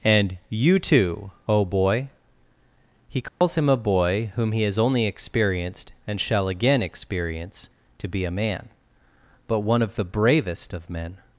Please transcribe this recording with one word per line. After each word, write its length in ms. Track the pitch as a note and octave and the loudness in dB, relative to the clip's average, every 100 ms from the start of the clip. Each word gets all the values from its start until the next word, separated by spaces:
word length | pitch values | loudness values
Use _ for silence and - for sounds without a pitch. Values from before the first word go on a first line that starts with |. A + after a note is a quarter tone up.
"And 340 | A2 G#2+ G2 F2+ _ | 4 4 2 -4 _
you 300 | A2 C#3 F#3 | 0 2 2
too, 540 | - C#3+ F#2 G#2 G2 - - | 4 4 4 -2 -10 -10 0
O 180 | G#2+ F#2+ | 0 2
boy" 440 | F#2+ F#2+ A2+ C3+ _ _ _ _ _ _ _ _ _ _ | 2 2 2 -4 _ _ _ _ _ _ _ _ _ _
He 140 | C3 | -8
calls 340 | - _ F3+ - | -8 _ 0 2
him 120 | D3 | 2
a 80 | B2+ | 2
boy 540 | G#2+ F#2 F2 G2 A2+ A#2+ | 2 2 2 0 -2 -2
whom 160 | A2 | -2
he 100 | A2 | 0
has 160 | G#2 G2 | 0 2
only 280 | A#2 B2+ G#2+ | 2 2 0
experienced 880 | - - A#2+ G#2 F#2 F2+ F#2 - - - | -4 -4 0 0 0 -4 -8 -16 -14 -8
and 160 | G#2 | -6
shall 260 | - G#2+ F#2+ | -2 0 0
again 340 | F2+ A#2 C#3 | 0 2 2
experience 880 | F#2 - - F#2 E2+ E2 F2+ - - _ _ _ | -2 -8 -8 -4 -4 -6 -10 -14 -18 _ _ _
to 100 | F2+ | -6
be 160 | F#2+ | -4
a 80 | F2+ | -2
man, 380 | F2+ A2 F#2+ - _ _ _ _ _ _ _ - | -2 -2 -4 -10 _ _ _ _ _ _ _ -2
but 120 | A2+ | -2
one 220 | G#2 A#2 | 2 2
of 140 | A2 - | 2 -2
the 100 | F2+ | -4
bravest 680 | G#2+ A2+ D#3 G2 E2 - | 2 4 4 0 -6 -8
of 160 | F2+ - | -10 -8
men. 300 | E2+ E2 F#2+ _ | -8 -8 -12 _